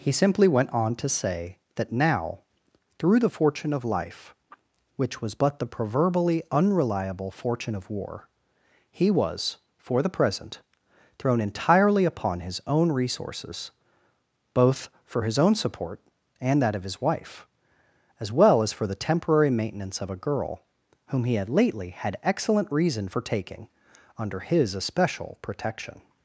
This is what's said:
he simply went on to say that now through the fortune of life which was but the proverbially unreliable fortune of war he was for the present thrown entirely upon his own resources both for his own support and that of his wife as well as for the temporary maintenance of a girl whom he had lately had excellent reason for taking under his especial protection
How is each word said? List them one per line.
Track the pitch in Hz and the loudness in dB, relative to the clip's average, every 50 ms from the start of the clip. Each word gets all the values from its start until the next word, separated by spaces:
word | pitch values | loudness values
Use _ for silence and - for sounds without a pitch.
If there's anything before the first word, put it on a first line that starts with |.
he | - 147 | 0 0
simply | 135 - 190 196 190 - 196 | 2 4 4 4 6 6 6
went | 190 147 123 120 - | 6 6 4 2 2
on | - 117 113 110 120 | 0 0 0 0 0
to | - - 139 | -2 -2 -4
say | - - - 98 90 85 85 90 92 _ _ _ _ | -2 -2 -2 -2 -4 -4 -6 -10 -12 _ _ _ _
that | - 113 - | -6 -4 -2
now | 113 120 147 165 139 92 82 82 90 - _ _ _ _ _ _ _ _ _ _ _ | 0 2 2 2 2 0 -2 -6 -8 -12 _ _ _ _ _ _ _ _ _ _ _
through | _ - 170 214 240 | _ 2 4 4 4
the | 240 | 4
fortune | 190 - - 160 147 143 - - 156 147 | 0 0 2 2 2 2 0 -4 -4 -4
of | 135 123 | -2 -2
life | 117 104 87 82 92 - - - - - _ _ _ - _ _ _ _ _ _ _ _ | -2 -2 -2 -2 -6 -12 -20 -20 -20 -20 _ _ _ -20 _ _ _ _ _ _ _ _
which | - 135 120 - - | -4 -4 -4 -4 -6
was | 120 107 | -6 -8
but | - _ 139 143 143 | 0 _ 0 0 0
the | _ 135 | _ -8
proverbially | 117 - - 117 104 110 135 170 185 175 180 175 175 165 165 - _ | -8 -4 -6 -6 -2 0 2 2 2 2 2 0 2 0 -2 -2 _
unreliable | - 147 180 208 202 180 139 117 101 95 95 95 92 92 95 95 | 2 2 4 4 4 2 2 2 0 -2 -2 -4 -6 -6 -8 -10
fortune | - - - 120 120 - - 127 110 | -10 -6 -4 -4 -4 -4 -4 -6 -6
of | 98 92 - | -6 -6 -6
war | 107 101 92 - 82 87 - _ _ _ _ _ _ _ _ _ _ _ _ _ | -6 -6 -6 -8 -10 -14 -16 _ _ _ _ _ _ _ _ _ _ _ _ _
he | _ - 175 208 | _ 0 2 4
was | 196 151 104 80 85 101 - - - _ _ _ _ | 4 2 0 0 -4 -6 -8 -8 -8 _ _ _ _
for | _ _ - 127 123 151 | _ _ 0 0 0 0
the | 185 - | 0 2
present | - 147 107 - - - - - - _ _ _ _ _ _ _ _ _ _ _ | 2 2 2 2 -4 -12 -14 -18 -20 _ _ _ _ _ _ _ _ _ _ _
thrown | - - 135 123 117 | -2 0 2 2 2
entirely | 107 101 - - - - 170 185 202 208 208 196 185 | 2 -2 -4 -2 4 4 6 6 6 4 4 2 2
upon | 160 - - - 104 87 87 | 0 0 -2 -4 -4 -4 -4
his | 85 92 90 - _ | -6 -8 -10 -8 _
own | - 143 156 170 170 | 0 2 2 2 2
resources | 147 127 127 123 - - - - - - - - - - - - _ _ _ _ _ _ _ _ _ _ _ _ _ _ _ _ _ | 2 0 -2 -2 -4 -8 -10 -10 -10 -12 -12 -12 -12 -12 -14 -16 _ _ _ _ _ _ _ _ _ _ _ _ _ _ _ _ _
both | 123 123 127 131 - - - _ _ _ | 6 6 6 4 0 -8 -16 _ _ _
for | _ - 123 107 | _ -4 -2 -2
his | 110 110 | 0 2
own | 131 156 202 220 | 4 4 4 4
support | 214 - 113 - - 90 82 101 - _ _ _ _ _ _ _ _ | 2 -2 -4 -4 -4 -8 -8 -8 -14 _ _ _ _ _ _ _ _
and | 127 127 139 147 | -2 2 2 4
that | 135 107 104 | 2 2 0
of | 98 90 | -2 -6
his | 95 - - | -8 -8 -4
wife | 123 151 165 - - - - - - _ _ _ _ _ _ _ _ _ _ _ _ _ _ _ | -2 -2 -2 -2 -8 -16 -20 -20 -20 _ _ _ _ _ _ _ _ _ _ _ _ _ _ _
as | 113 101 | -10 -4
well | 110 147 202 220 156 117 | 4 6 6 6 6 4
as | 110 107 | 2 0
for | - - 110 | -2 -4 -4
the | 95 98 - | -4 -4 -4
temporary | - - 160 175 - - 156 151 151 143 | -2 -2 -2 0 2 2 4 4 4 4
maintenance | 123 113 110 107 - 101 98 95 - - | 2 0 -2 -4 -6 -8 -10 -8 -8 -8
of | 98 90 | -6 -6
a | 98 92 | -8 -6
girl | - 147 143 123 87 80 80 - _ _ _ _ _ _ _ _ _ | -4 -4 -4 -2 -4 -6 -8 -12 _ _ _ _ _ _ _ _ _
whom | _ - 131 117 | _ -2 -2 0
he | 127 120 | 0 0
had | 104 95 104 | 0 -2 0
lately | 127 190 240 226 - 110 92 90 | 2 2 2 2 0 -6 -10 -10
had | - - - 107 92 - | -10 -6 -6 -6 -6 -2
excellent | - 165 202 - - - 214 208 202 - | -2 -2 -2 -2 0 0 0 0 0 0
reason | 143 151 170 175 127 110 98 | 0 0 0 0 0 -2 -6
for | 92 - - | -4 -6 -6
taking | 107 - 123 104 90 - - - 101 _ _ _ _ _ _ - _ _ _ | -4 -2 -4 -4 -4 -8 -14 -16 -16 _ _ _ _ _ _ -20 _ _ _
under | - 110 101 95 95 | -8 -8 -6 -6 -10
his | - - 165 170 131 98 95 | -4 0 2 2 2 0 -2
especial | 98 - - _ 175 180 - - - 82 - - _ | -6 -8 -4 _ 0 0 0 -2 -8 -12 -12 -12 _
protection | - - 101 - - 110 - - - - - - _ _ _ _ | -12 -12 -10 -6 -8 -8 -8 -8 -16 -16 -18 -20 _ _ _ _